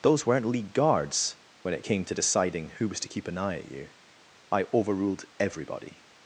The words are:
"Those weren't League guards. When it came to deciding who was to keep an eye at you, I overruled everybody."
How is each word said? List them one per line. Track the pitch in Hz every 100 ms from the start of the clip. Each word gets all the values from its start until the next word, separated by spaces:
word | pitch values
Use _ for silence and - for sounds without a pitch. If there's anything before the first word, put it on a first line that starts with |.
"Those | 131 151
weren't | - 131
League | 113 123 98
guards. | - 156 101 73 - - - - -
When | 92
it | 85
came | - 98
to | 87
deciding | 85 - 104 90 85 78
who | - 110
was | 95
to | -
keep | 104 -
an | 90
eye | 98 82
at | -
you, | 67 - - - - - - -
I | 101 92
overruled | 120 104 95 98 95 - -
everybody." | 98 80 71 - - - - -